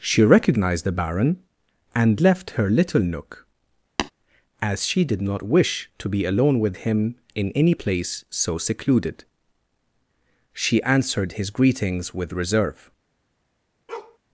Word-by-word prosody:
She 110 - +4
recognized 90 -5 +5
the 95 - -1
Baron 90 - -1 0.6
and 115 -2 +3
left 190 +1 +2
her 100 -3 +1
little 175 - +3
nook, 85 -2 -8 1.2
as 100 -3 -1
she 180 -2 +2
did 105 -7 -3
not 100 0 -3
wish - - +1
to 100 - -6
be 100 0 -1
alone 125 +7 +2
with 105 -4 -1
him 110 +2 -1 0.2
in 100 -2 -3
any 165 +4 +4
place 90 - -3
so 85 - -1
secluded. 110 +8 -1 1.3
She 110 - +1
answered 130 -8 +1
his 100 -1 -5
greetings 100 -7 0
with 90 -1 -6
reserve. 90 +5 -2
105 Hz, 125 wpm, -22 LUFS, 95-125 Hz, 1.3 s, recognized